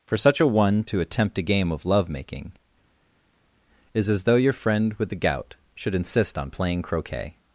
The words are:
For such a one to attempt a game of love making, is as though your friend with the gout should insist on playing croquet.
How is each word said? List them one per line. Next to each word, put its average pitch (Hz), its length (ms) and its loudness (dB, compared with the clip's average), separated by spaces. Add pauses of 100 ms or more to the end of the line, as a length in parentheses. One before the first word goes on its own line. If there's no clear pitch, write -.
For 113 120 -2
such 143 220 4
a 160 80 4
one 107 380 4
to 98 160 -2
attempt 104 380 -2
a 92 40 -4
game 90 300 0
of 78 140 -6
love 92 220 2
making, 71 440 -10 (1400)
is 107 140 2
as 101 160 0
though 120 120 4
your 127 160 4
friend 110 420 0
with 104 160 -4
the 101 60 -6
gout 78 400 -4 (180)
should 95 220 -4
insist 95 420 0
on 69 140 -8
playing 87 320 -2
croquet. 76 520 -6 (180)